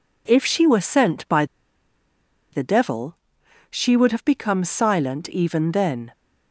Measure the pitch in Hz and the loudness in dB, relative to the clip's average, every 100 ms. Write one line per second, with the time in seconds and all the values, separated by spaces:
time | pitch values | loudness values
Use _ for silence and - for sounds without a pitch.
0 | _ _ - 254 - - 330 220 - 285 | _ _ 2 2 2 2 4 4 2 2
1 | 220 156 - 156 147 _ _ _ _ _ | 2 -2 0 0 0 _ _ _ _ _
2 | _ _ _ _ _ - 131 214 247 113 | _ _ _ _ _ -8 0 0 0 -6
3 | 135 _ _ _ _ _ _ - - 240 | -8 _ _ _ _ _ _ -6 0 4
4 | 247 220 - 277 220 190 180 - 226 190 | 2 2 -2 -2 -2 -2 -4 -2 0 0
5 | 131 139 175 185 170 160 160 185 185 123 | -2 -4 -6 -4 -2 0 -2 -2 -2 -4
6 | 117 _ _ _ _ | -12 _ _ _ _